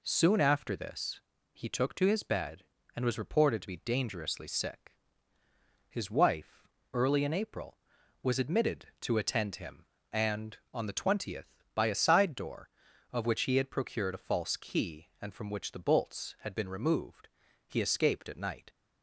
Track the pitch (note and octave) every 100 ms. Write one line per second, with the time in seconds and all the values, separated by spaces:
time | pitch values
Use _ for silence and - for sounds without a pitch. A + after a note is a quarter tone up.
0 | - - E3 G#3 C#3 C#3+ - G2 E2+ -
1 | - - _ _ _ - A2+ - B2+ -
2 | F#3+ G#3+ - G2+ D2+ E2+ _ _ _ -
3 | A#2+ A2+ G2+ D3+ D3+ A2 F#2+ F2+ - B2+
4 | A#2+ F#2 D#2 - D2+ - D#2 - - _
5 | _ _ _ _ _ _ _ _ _ A#2+
6 | G#2+ A2 E3 D#2+ - - _ _ _ B2
7 | C3 C#3+ C#3+ E3 A3 - - _ _ _
8 | _ _ C3 B2 B2+ G3 D#3 E2 - _
9 | - A2 - A#2+ G#2+ - D#2+ C#2 - _
10 | _ A2 A2 G#2+ A2 - _ C3 G#2+ -
11 | - G3+ - D#2+ - _ _ - A2 G2
12 | - F3+ G3 B2+ E2 B1 - _ _ _
13 | _ B2 A2+ A2+ - B2+ C3 - B2+ -
14 | F#2+ F#2 - F#2 F#2+ - - E3 G2 D#2
15 | - _ G#2 - G#2 G2+ - F#2+ F2+ D3
16 | - - - - A2+ G2+ F#2+ F#2+ C#3 C#3+
17 | B1+ - - _ _ _ _ A#2 G2+ -
18 | D3+ G#2 - C#2+ F#2+ E2 - _ _ _